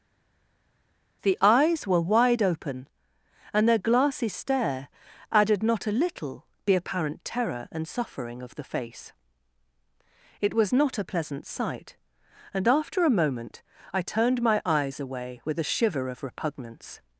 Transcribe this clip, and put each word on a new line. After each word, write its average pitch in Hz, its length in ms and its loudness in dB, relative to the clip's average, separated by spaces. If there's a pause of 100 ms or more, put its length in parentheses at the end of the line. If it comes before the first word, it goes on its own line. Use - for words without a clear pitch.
(1200)
The 190 180 2
eyes 277 460 4
were 180 140 4
wide 220 420 4
open, 147 460 -2 (640)
and 214 160 4
their 233 100 4
glassy 240 500 0
stare 165 600 -2 (420)
added 208 320 4
not 226 240 0
a 214 60 -2
little 208 540 -4 (200)
the 196 80 4
apparent 170 500 -2
terror 180 460 -4
and 160 160 -4
suffering 127 560 -6
of 123 120 -12
the 139 100 -8
face. - 480 -8 (1300)
It 202 140 0
was 214 180 2
not 269 260 2
a 202 60 -2
pleasant 151 420 -4
sight, - 500 -6 (580)
and 190 120 0
after 302 380 2
a 320 60 4
moment, 143 520 0 (300)
I 185 100 -2
turned 240 380 0
my 226 240 0
eyes 147 340 0
away 127 440 -8
with 151 140 -2
a 160 60 -2
shiver 151 460 -2
of 127 140 -8
repugnance. - 760 -8 (200)